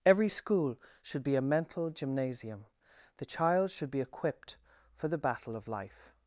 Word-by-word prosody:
Every 200 Hz, +3 st, +8 dB
school 180 Hz, -, +3 dB, 0.2 s
should 145 Hz, -4 st, -5 dB
be 140 Hz, -1 st, +2 dB
a 130 Hz, -, +3 dB
mental 160 Hz, +4 st, 0 dB
gymnasium. 130 Hz, -8 st, -4 dB, 0.5 s
The -, -, -8 dB
child 180 Hz, +3 st, +3 dB
should 150 Hz, -6 st, -4 dB
be 135 Hz, 0 st, -1 dB
equipped 130 Hz, -, -5 dB, 0.4 s
for 155 Hz, -, -3 dB
the 170 Hz, +1 st, -1 dB
battle 125 Hz, -5 st, -2 dB
of 110 Hz, 0 st, -10 dB
life. 100 Hz, -3 st, -9 dB
140 Hz, 165 wpm, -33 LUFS, 125-165 Hz, 0.5 s, Every